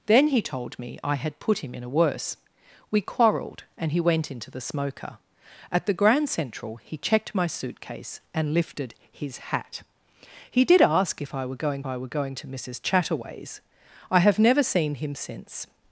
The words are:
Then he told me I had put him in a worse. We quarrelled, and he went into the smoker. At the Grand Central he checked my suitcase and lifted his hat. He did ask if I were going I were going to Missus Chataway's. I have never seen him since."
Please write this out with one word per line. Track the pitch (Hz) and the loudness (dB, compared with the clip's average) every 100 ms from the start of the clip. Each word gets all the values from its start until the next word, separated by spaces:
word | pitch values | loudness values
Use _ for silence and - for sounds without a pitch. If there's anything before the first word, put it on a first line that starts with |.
Then | - 226 302 | 6 4 6
he | 269 | 2
told | - 131 123 - | 0 -6 -6 -8
me | - 131 | -10 -6
I | 147 | -4
had | 139 151 - | -2 -4 -4
put | - 214 | 0 0
him | 127 | -2
in | 123 | -8
a | 123 | -2
worse. | 143 160 - - - _ _ _ - _ | 2 2 2 -8 -10 _ _ _ -20 _
We | 214 | 0
quarrelled, | - - 226 156 - - - - | 0 4 4 4 -6 -12 -20 -6
and | 160 | -2
he | 165 | 2
went | 170 160 156 | 2 2 -2
into | 123 - | -8 -10
the | 135 | -10
smoker. | - 147 143 - - - _ _ - - - | -6 -4 -6 -6 -12 -12 _ _ -20 -20 -4
At | 180 | -2
the | - | 0
Grand | 175 202 269 294 | 4 4 4 0
Central | - 131 - 110 117 | -2 -4 -6 -8 -10
he | - 151 | -10 -8
checked | - 214 - | 2 2 2
my | 202 175 | -2 -2
suitcase | - 127 107 - 120 117 - _ | -4 -8 -10 -12 -12 -12 -16 _
and | 160 156 | -4 0
lifted | 160 165 - 127 - _ | 0 -2 -6 -8 -10 _
his | - 143 - | -8 -8 -8
hat. | - 127 - - - _ _ _ - - - | -6 -6 -6 -18 -18 _ _ _ -20 -20 -2
He | 247 | 0
did | 247 349 | 6 6
ask | 156 165 190 - | 6 4 0 -4
if | 143 | -6
I | 139 | -6
were | 131 | -6
going | 127 151 139 | -4 -4 -4
I | 135 127 | -6 -6
were | 127 | -4
going | 151 135 | -4 -4
to | 135 135 | -6 -10
Missus | 131 - 123 | -10 -10 -8
Chataway's. | - 190 - 143 113 73 - - _ _ _ - - | 2 2 2 -4 -4 -10 -12 -16 _ _ _ -20 2
I | 185 | 6
have | 190 202 | 6 6
never | 220 262 | 6 6
seen | 262 180 151 | 2 0 0
him | 135 147 | -2 -6
since." | 139 - 117 - - - _ _ | -6 -10 -10 -12 -16 -16 _ _